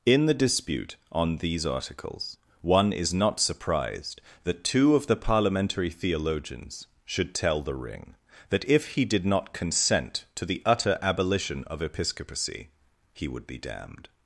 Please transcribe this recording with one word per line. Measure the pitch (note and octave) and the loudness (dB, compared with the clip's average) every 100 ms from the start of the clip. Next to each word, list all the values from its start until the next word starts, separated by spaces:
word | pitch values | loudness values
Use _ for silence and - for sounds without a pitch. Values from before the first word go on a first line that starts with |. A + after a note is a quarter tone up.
In | - C3+ | 6 6
the | D#3 | 4
dispute | C#3 C3 - - C2+ G1+ - _ | 4 2 0 -4 -6 -6 -16 _
on | D#2+ E2 D#2 | 0 0 0
these | E2+ E2 | -2 -2
articles, | D#2 C2 - - - - - - _ _ | -2 -4 -6 -12 -12 -10 -12 -14 _ _
one | E2+ F#2 G#2 | 4 6 6
is | F#2+ E2+ | 0 0
not | F#2 G#2+ - | 2 2 2
surprised | - - - D2+ A#1+ G1+ - - - - | -2 -2 0 0 0 -6 -10 -14 -20 -8
that | F2 F2 | -6 -4
two | - C3 C#3+ | 0 4 6
of | D3 | 4
the | D3 | 2
parliamentary | G#2+ - A2 G2+ F#2+ G2 - F2 | 0 4 4 4 2 0 0 -4
theologians | - F#2+ D#2 D#2 D#2 - B1 - - - _ | -2 -2 0 0 -2 -6 -12 -12 -16 -18 _
should | - - F2 | -8 -4 -4
tell | - F2 D#2 | 0 0 0
the | D2 | -2
ring, | C2+ A#1+ G1+ - - _ - - | -6 -8 -12 -18 -20 _ -20 -2
"that | G2 - | -2 4
if | D3 - | 2 4
he | - | -2
did | A2+ G#2 | 2 2
not | F#2+ G2 - | 2 0 -2
consent | - E2+ - - G2 B1 - - | -6 -2 0 2 2 0 -10 -12
to | - | -10
the | F2 F#2 | -4 -2
utter | A2 A#2 G#2 F#2+ | 2 2 2 2
abolition | G2 F2+ F#2 G2 - C#2 B1+ | 0 2 2 0 -2 -8 -8
of | D#2 | -6
Episcopacy | D#2+ - E2+ - - - - - - _ _ _ _ | -6 -2 -4 -6 -10 -6 -6 -8 -16 _ _ _ _
he | - C#2+ | -8 -6
would | B1 | -6
be | A1+ B1+ | -10 -12
damned." | B1 G1+ G1+ - - _ | -10 -12 -14 -18 -20 _